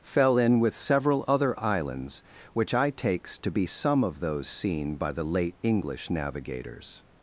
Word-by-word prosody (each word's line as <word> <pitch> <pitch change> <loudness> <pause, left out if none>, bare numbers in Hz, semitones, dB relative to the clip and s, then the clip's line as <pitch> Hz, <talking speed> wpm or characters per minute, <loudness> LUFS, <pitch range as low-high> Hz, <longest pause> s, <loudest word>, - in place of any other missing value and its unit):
fell 130 -3 +4
in 120 0 +6
with 115 -2 +2
several 140 -1 +2
other 140 -1 +3
islands, 70 -11 -3 0.3
which 115 0 0
I 130 +4 +4
takes 130 -10 -3
to - - -3
be 95 - +1
some 140 - +2
of - - -4
those 75 -5 -3
seen 75 -6 -3
by - - -3
the 80 - -4
late 85 +2 -1
English 95 - -1
navigators. 70 -6 -7
95 Hz, 165 wpm, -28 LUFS, -, 0.3 s, in